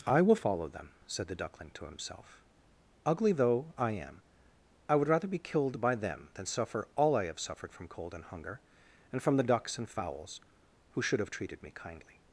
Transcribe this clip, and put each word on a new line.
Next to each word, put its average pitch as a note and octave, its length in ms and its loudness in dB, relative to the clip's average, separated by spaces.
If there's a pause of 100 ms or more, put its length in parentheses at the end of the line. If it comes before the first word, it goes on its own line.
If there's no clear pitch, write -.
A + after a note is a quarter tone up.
'I C#3 160 8
will G#3+ 120 8
follow F2+ 360 2
them,' D2 240 -14 (140)
said F#2+ 200 -6
the F2+ 80 -8
duckling D#2 360 -8
to - 140 -14
himself; - 600 -14 (600)
'ugly F#3+ 280 4
though B2+ 440 4
I A#2 160 2
am, D2 300 -10 (680)
I D3+ 60 4
would C#3+ 140 4
rather E3 180 2
be F#3+ 120 -4
killed C3+ 420 0
by B2 160 2
them D#2+ 380 -6
than F#2+ 120 -10
suffer - 480 -4
all D3 220 4
I G2 80 2
have D#2+ 160 -6
suffered - 320 -10
from F2 160 -12
cold E2+ 260 -10
and D#2+ 80 -12
hunger, E2+ 380 -10 (500)
and B2+ 100 -4
from C#3+ 140 4
the B2+ 140 4
ducks - 280 2
and A#2 120 -8
fowls D#2+ 500 -8 (520)
who B2+ 120 -2
should A#2+ 160 0
have G2 120 -2
treated E2 320 -10
me D2+ 100 -16
kindly. - 480 -16 (120)